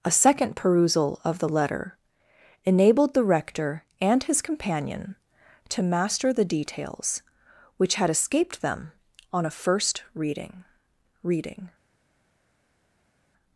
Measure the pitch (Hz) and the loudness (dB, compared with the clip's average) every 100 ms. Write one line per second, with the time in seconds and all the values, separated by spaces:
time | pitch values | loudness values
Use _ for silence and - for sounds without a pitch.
0 | 170 - 262 285 269 - 190 175 170 165 | 2 4 6 4 -2 0 2 4 4 2
1 | 143 - 170 175 160 156 143 - 185 _ | 0 -2 -6 -2 -2 0 -2 -4 -8 _
2 | _ _ _ _ _ _ - 185 202 233 | _ _ _ _ _ _ 2 6 6 6
3 | 294 269 214 165 - - 151 160 _ _ | 4 2 2 2 0 -6 -6 -6 _ _
4 | 190 254 294 294 - 302 202 156 143 - | 0 0 0 -2 -2 -6 -4 -4 -4 -8
5 | - - _ _ _ _ _ - 180 175 | -12 -16 _ _ _ _ _ -2 0 0
6 | 202 - 262 247 180 156 147 - 143 - | -2 0 0 0 0 -2 -4 -10 -10 -8
7 | - - _ _ _ - _ _ 185 - | -6 -6 _ _ _ -20 _ _ -2 2
8 | 175 156 - 285 359 - 147 98 156 _ | 0 0 0 0 0 -4 -6 -6 -10 _
9 | _ - _ 180 160 - - 196 - - | _ -20 _ -4 -4 -4 -2 0 -2 -6
10 | - 160 151 147 - 185 - _ _ _ | -10 -6 -6 -6 -10 -18 -20 _ _ _
11 | _ _ 175 165 - - 185 _ _ _ | _ _ -2 -2 -4 -12 -18 _ _ _
12 | _ _ _ _ _ _ _ _ _ _ | _ _ _ _ _ _ _ _ _ _
13 | _ _ _ _ _ | _ _ _ _ _